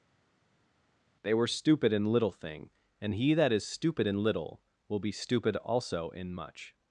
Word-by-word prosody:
They - - 0
were 120 +1 +3
stupid 120 +3 +3
in 105 0 +1
little 110 -3 +3
thing; 75 -3 -13 0.3
and 105 0 -3
he 135 +9 +3
that 155 -6 +4
is 105 -3 +1
stupid 155 -10 -1
in 100 0 0
little 105 -2 -2 0.3
will 105 0 -3
be 105 +1 -3
stupid 110 0 -1
also 120 -8 -3
in 90 +1 -10
much. 90 - -12
110 Hz, 165 wpm, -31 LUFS, 100-120 Hz, 0.3 s, that